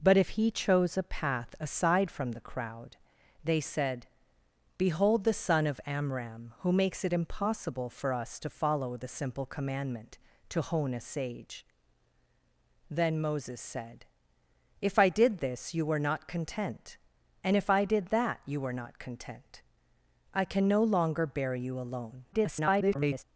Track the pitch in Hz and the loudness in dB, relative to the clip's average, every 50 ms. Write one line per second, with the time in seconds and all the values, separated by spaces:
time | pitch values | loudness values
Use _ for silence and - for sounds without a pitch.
0 | 156 185 190 196 180 - - - 220 226 - - - - 185 185 180 170 - 190 | 6 8 6 6 4 2 0 0 0 0 0 0 2 4 4 4 4 2 0 -4
1 | 185 _ - - - 143 131 120 117 - - - 156 - - - - 165 170 190 | -4 _ -4 -2 0 -2 -2 -2 -4 -8 -10 -8 -8 -6 -4 0 2 4 4 4
2 | 202 170 - - 135 123 113 117 _ - - 131 117 113 113 117 120 123 - _ | 2 0 -2 -4 -4 -4 -4 -8 _ -8 -8 -6 -6 -6 -10 -12 -16 -18 -20 _
3 | _ _ _ _ _ _ _ - - 156 160 156 147 - - 156 143 135 127 123 | _ _ _ _ _ _ _ -8 -2 0 0 0 0 -2 -2 0 0 0 -2 -4
4 | - _ _ _ _ _ _ _ _ _ _ _ _ _ _ - 185 185 156 160 | -8 _ _ _ _ _ _ _ _ _ _ _ _ _ _ 0 0 0 4 4
5 | 196 208 226 220 190 226 - - - - 170 156 151 151 135 - - 143 143 143 | 4 4 4 4 2 0 0 0 0 2 2 4 4 2 -2 -4 -6 -6 -4 -2
6 | 147 143 135 127 120 113 113 113 117 117 - - - 180 180 190 190 190 - - | -2 -2 -2 -4 -6 -8 -10 -12 -14 -16 -16 -4 0 2 2 2 2 0 -2 -2
7 | - 175 175 170 170 _ - - 202 214 220 - - 165 127 131 123 120 - - | -2 0 0 0 -2 _ -4 -2 -2 -2 -2 -2 -6 -8 -6 -6 -8 -8 -8 -4
8 | - 135 127 123 117 - - - - 143 - - 165 151 151 143 135 123 123 117 | -2 -2 -2 -2 -4 -8 -10 -10 -10 -10 -6 -2 0 0 0 0 -2 -4 -6 -8
9 | - 123 - - 143 131 - - 135 - - - 139 135 135 139 139 135 123 110 | -8 -10 -8 -6 -6 -6 -4 -6 -8 -6 -6 -6 -4 -4 -4 -4 -4 -4 -6 -8
10 | 110 - - - _ - _ _ _ - - 175 143 - 175 160 147 135 123 120 | -10 -16 -20 -20 _ -20 _ _ _ -6 -4 -4 -2 0 -2 0 0 0 -2 -4
11 | - - - 147 135 123 120 120 117 - - - - _ _ _ _ _ _ _ | -6 -6 -6 -6 -4 -4 -6 -10 -14 -14 -16 -16 -18 _ _ _ _ _ _ _
12 | _ _ _ _ _ _ _ _ _ _ _ _ _ _ _ _ _ - 147 160 | _ _ _ _ _ _ _ _ _ _ _ _ _ _ _ _ _ -6 -2 0
13 | 170 160 160 156 156 151 151 147 - - 123 - - - - 127 117 117 120 - | 2 2 2 0 0 0 -2 -2 -4 -6 -12 -12 -12 -8 -8 -8 -8 -8 -14 -20
14 | - _ _ _ _ _ _ _ _ _ _ _ _ _ _ - - 196 - 220 | -20 _ _ _ _ _ _ _ _ _ _ _ _ _ _ -4 -4 0 4 6
15 | 196 185 165 214 226 254 214 170 143 127 127 - - - - 165 156 151 156 147 | 4 6 6 6 4 4 4 0 -4 -4 -4 -6 -10 -4 -2 -2 0 2 2 2
16 | 147 147 151 - - - - 170 160 - - - 208 151 110 - _ - - _ | 2 0 0 -2 -4 -6 -4 -4 -4 -4 -4 -4 -4 -4 -6 -8 _ -20 -20 _
17 | _ _ _ _ _ _ _ _ - 185 196 202 196 - 196 196 202 190 220 208 | _ _ _ _ _ _ _ _ 0 4 4 4 4 4 4 4 4 2 0 0
18 | 180 - 214 226 240 196 131 - - - 143 147 135 131 123 127 120 123 - - | 0 0 0 0 0 0 -4 -6 -6 -6 -4 -4 -2 -4 -4 -6 -6 -10 -12 -12
19 | - 131 120 120 - - 113 120 - _ - - _ _ _ _ _ _ _ _ | -10 -10 -10 -10 -10 -12 -14 -14 -16 _ -20 -20 _ _ _ _ _ _ _ _
20 | _ _ _ _ _ _ - 190 190 - - 196 196 196 202 208 226 220 208 180 | _ _ _ _ _ _ -2 -2 -2 0 2 2 4 6 6 4 4 4 4 4
21 | 165 160 151 165 165 147 - 143 135 131 127 123 123 127 131 127 127 120 127 123 | 4 2 2 0 -2 -2 0 -2 -2 -2 -2 -2 -4 -4 -4 -4 -6 -6 -6 -6
22 | 120 113 123 127 127 _ - 220 214 180 - - 156 156 196 202 190 196 196 139 | -6 -8 -12 -16 -20 _ 0 0 0 0 0 0 2 4 4 4 4 2 2 4
23 | 147 147 139 131 - _ _ | 2 0 0 -2 -8 _ _